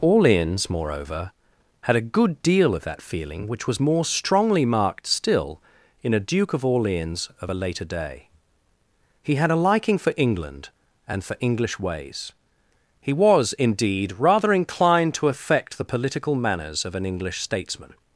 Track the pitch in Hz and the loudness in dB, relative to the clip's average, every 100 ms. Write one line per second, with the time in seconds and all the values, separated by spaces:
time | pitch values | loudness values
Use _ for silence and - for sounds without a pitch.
0 | 165 220 160 92 80 95 - 85 78 73 | 6 6 6 6 2 -2 -2 -4 -4 -6
1 | 73 80 92 _ _ _ _ _ - 117 | -6 -8 -8 _ _ _ _ _ 0 0
2 | 113 214 233 151 165 185 160 82 80 76 | 2 2 2 2 2 4 4 2 -4 -10
3 | - 87 73 80 104 113 - 117 143 165 | -8 -8 -6 -8 -8 -6 -4 0 2 2
4 | 156 - - 190 220 190 123 113 98 - | 0 -4 0 2 4 2 2 2 2 -2
5 | - - - 147 71 80 _ _ _ _ | -6 -2 2 0 0 -12 _ _ _ _
6 | 123 110 101 180 202 147 131 123 107 87 | 0 0 2 0 0 0 0 2 2 0
7 | 82 85 - - - 92 92 87 85 87 | -2 -6 -10 -10 -6 -4 -4 -6 -8 -6
8 | 78 65 _ _ _ _ _ _ _ _ | -8 -10 _ _ _ _ _ _ _ _
9 | _ _ - 143 160 165 180 214 214 196 | _ _ -2 0 2 2 2 2 2 0
10 | - 151 127 95 76 69 - _ _ _ | 0 0 0 0 -6 -12 -18 _ _ _
11 | - 101 - 104 123 117 113 - 92 80 | -8 -8 -6 -4 -2 0 -2 -4 -6 -6
12 | 69 - - _ _ _ _ _ _ _ | -10 -14 -14 _ _ _ _ _ _ _
13 | - 143 208 185 110 - 123 104 107 95 | -6 2 4 4 2 0 0 2 0 0
14 | 98 95 151 214 214 196 175 - 175 170 | -2 2 2 4 4 2 0 2 4 4
15 | 165 - 151 135 - 151 - - - 123 | 2 0 -2 -2 0 0 0 -10 -4 -2
16 | 131 123 151 139 117 90 78 78 95 92 | -2 -4 -2 -2 0 -2 -4 -6 -6 -4
17 | 95 90 92 - - 101 87 - 69 - | -4 -4 -6 -6 -4 -6 -6 -12 -14 -20
18 | _ | _